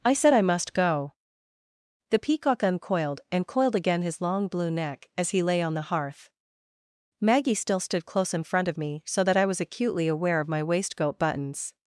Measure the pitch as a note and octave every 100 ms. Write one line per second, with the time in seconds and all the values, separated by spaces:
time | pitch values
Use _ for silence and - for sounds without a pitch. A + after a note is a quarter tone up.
0 | A#3+ C4+ D4+ B3+ F#3+ F3 - - F3+ D3+
1 | C#3+ _ _ _ _ _ _ _ _ _
2 | _ A3 - D4+ C#4+ B3 F#3+ F3+ - F#3
3 | D3+ C#3+ _ F3+ F3+ C4 C4 G#3 F3+ F3
4 | F3 - F3 G3 G3 F3 E3+ E3 D#3 C3+
5 | - - E3+ F#3+ F3 F3 E3 D#3 D3+ E3+
6 | C#3+ - - _ _ _ _ _ _ _
7 | _ _ G#3+ B3+ C#4 G#3+ - F#3+ - F3+
8 | - G3 F#3 F3 D#3+ F#3 F3+ D#3+ D3+ D3+
9 | - - F#3 F#3+ G3 F3+ F3 - A#3+ F3
10 | D#3+ D#3 F3 E3 D3+ D#3 D#3 F3 G3 -
11 | D3+ - D#3+ C#3+ C#3 C#3+ - _ _